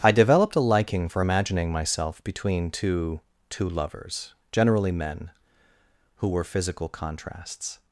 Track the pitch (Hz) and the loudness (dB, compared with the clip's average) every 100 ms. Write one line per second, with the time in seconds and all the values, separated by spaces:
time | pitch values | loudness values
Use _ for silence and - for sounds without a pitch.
0 | 110 110 110 160 208 160 123 107 107 95 | 6 6 8 6 6 2 4 2 2 -2
1 | 85 95 92 92 95 92 85 82 78 - | -2 0 2 2 0 0 0 -2 -2 -4
2 | 80 - - - 101 90 85 - 98 87 | -4 -6 -10 -6 -2 -2 -2 -4 -2 0
3 | 82 80 _ _ _ - 95 82 76 - | -2 -6 _ _ _ -6 -4 -2 -6 -8
4 | - - - _ _ - 113 107 95 87 | -12 -12 -12 _ _ 2 4 4 0 -2
5 | 76 76 82 _ _ _ _ _ _ _ | -4 -8 -14 _ _ _ _ _ _ _
6 | _ _ 101 87 85 98 90 - 78 - | _ _ -2 -2 -2 -4 -4 -6 -10 -8
7 | 80 78 - - - - - - _ | -8 -8 -12 -14 -14 -12 -12 -14 _